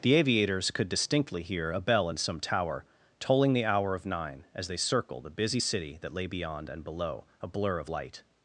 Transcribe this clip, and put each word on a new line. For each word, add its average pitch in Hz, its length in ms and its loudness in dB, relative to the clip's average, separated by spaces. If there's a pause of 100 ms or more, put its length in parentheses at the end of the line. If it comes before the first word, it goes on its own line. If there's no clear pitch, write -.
The 131 140 6
aviators 107 560 4
could 101 180 -2
distinctly 95 540 0
hear 85 280 -2
a 90 80 -2
bell 95 300 4
in 80 80 -2
some 82 240 -4
tower 85 460 -2 (340)
tolling 135 320 4
the 120 140 2
hour 101 280 2
of 92 120 -6
nine 80 480 -6
as 98 140 -6
they 87 100 -6
circled 69 480 -2
a 76 40 -10
busy 107 300 -2
city 82 440 -2
that 71 120 -8
lay 92 140 -4
beyond 78 420 -6
and 80 140 -10
below, 80 400 -6 (180)
a 90 60 -8
blur 95 320 -2
of 76 100 -10
light. 73 340 -8 (220)